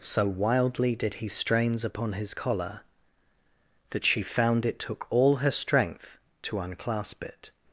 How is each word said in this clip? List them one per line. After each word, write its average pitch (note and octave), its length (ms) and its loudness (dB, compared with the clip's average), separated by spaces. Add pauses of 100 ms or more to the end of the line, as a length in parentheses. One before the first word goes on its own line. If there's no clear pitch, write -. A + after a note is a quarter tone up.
So - 240 0
wildly A#2+ 680 2
did A2+ 200 -2
he A2 120 -6
strains A#2 580 0
upon A2+ 280 -4
his G2+ 200 -6
collar, F#2+ 500 -2 (1080)
that - 140 -4
she - 180 0
found A#2 420 2
it A#2 140 -2
took - 300 -8
all C3 280 6
her C3+ 140 0
strength - 640 0 (260)
to - 160 -4
unclasp G2 640 -6
it. - 280 -14 (220)